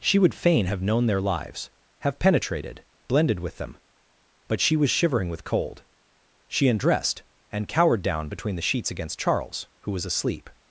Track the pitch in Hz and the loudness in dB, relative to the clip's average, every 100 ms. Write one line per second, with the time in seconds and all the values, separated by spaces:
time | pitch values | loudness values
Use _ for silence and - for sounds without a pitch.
0 | - 196 180 - 170 151 90 98 95 113 | 2 4 4 4 2 4 2 0 2 2
1 | 120 98 98 85 - - - _ _ _ | 2 2 0 -2 -4 -12 -16 _ _ _
2 | 143 - 190 156 - 80 - - _ _ | -6 2 4 4 0 -6 -6 -12 _ _
3 | - 135 156 92 85 - 60 - _ _ | 0 2 2 0 -2 -6 -10 -10 _ _
4 | _ _ _ _ _ 110 - 156 143 - | _ _ _ _ _ -2 0 2 2 2
5 | 160 127 90 82 - 107 76 50 _ _ | 0 0 -2 -4 -2 -2 -2 -8 _ _
6 | _ _ _ _ _ - 135 107 135 151 | _ _ _ _ _ 0 2 4 2 0
7 | - - _ _ _ 104 107 156 170 113 | -2 -6 _ _ _ -6 -2 2 4 4
8 | 90 78 76 98 107 90 - 127 - 87 | 0 -2 -4 -6 -4 -4 -2 -4 -4 -6
9 | 80 - - 117 64 - - _ - 95 | -8 -4 -2 -2 -2 -10 -14 _ -6 -4
10 | 90 - 131 78 - - _ | -4 -2 -2 -4 -10 -20 _